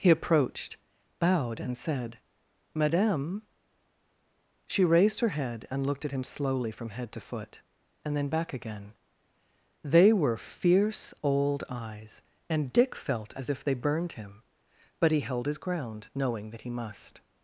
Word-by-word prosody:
He 185 - +6
approached, 160 -4 +3 0.4
bowed 165 -10 +2
and 125 -1 -4
said: 125 -6 -4 0.6
"Madame!" 170 +3 +1 1.2
She 195 - +2
raised 185 +5 +5
her 235 - +3
head 130 - -4
and 135 +1 -2
looked 140 +1 -2
at 145 - -3
him 130 -2 -2
slowly 130 -4 -2
from 115 +1 -8
head 120 +1 -7
to - - -9
foot, - - -9 0.4
and 145 -1 -2
then 145 0 0
back 160 +3 -1
again. 105 -4 -8 0.9
They 170 +8 +8
were 145 - +3
fierce 195 - +2
old 140 0 +1
eyes, 110 -3 -9 0.3
and 150 -5 -1
Dick 250 +2 +5
felt 115 -6 -4
as 135 +1 -3
if 140 - -2
they 140 - +1
burned 150 +7 -1
him, 105 0 -13 0.6
but 165 -2 +5
he 155 - +4
held 125 -2 -3
his 150 +1 -1
ground 125 -13 -5
knowing 120 -6 -2
that 115 - -12
he 125 - -7
must. 115 -4 -8
140 Hz, 155 wpm, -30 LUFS, 120-165 Hz, 1.2 s, They